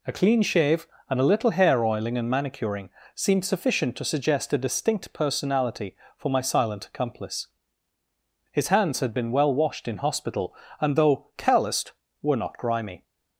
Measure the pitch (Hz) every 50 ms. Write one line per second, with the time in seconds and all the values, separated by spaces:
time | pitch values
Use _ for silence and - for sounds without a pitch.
0 | _ - - - 180 202 233 233 208 - - 175 151 143 160 165 - _ _ -
1 | _ _ 127 123 131 151 196 214 - 226 160 170 190 170 139 120 117 110 107 107
2 | 110 117 120 123 117 117 127 135 143 135 - - 120 104 101 101 95 - _ -
3 | - - _ - - - 190 190 185 - 190 170 - 262 - - 160 123 117 -
4 | 131 - - 147 - 156 147 135 - - 147 131 123 131 - - - - 220 202
5 | - - _ - 156 143 - - - 139 139 131 127 120 113 - 104 95 _ _
6 | - - _ _ - 135 131 131 127 - - 147 120 110 107 101 - - - -
7 | 127 120 - - 101 92 - - - _ _ _ _ _ _ _ _ _ _ _
8 | _ _ _ _ _ _ _ _ _ _ _ 147 139 - 185 220 202 165 131 -
9 | 139 123 110 127 117 113 117 139 147 147 131 135 156 143 - - - 120 110 101
10 | - 147 - - _ 117 - 107 92 - _ - - - - _ 151 147 139 151
11 | 156 151 139 - _ _ _ - - - 262 202 113 101 - - - - _ _
12 | _ _ _ _ - 147 139 117 95 87 - - - 120 117 113 110 101 90 -
13 | _ _ _ _ _ _ _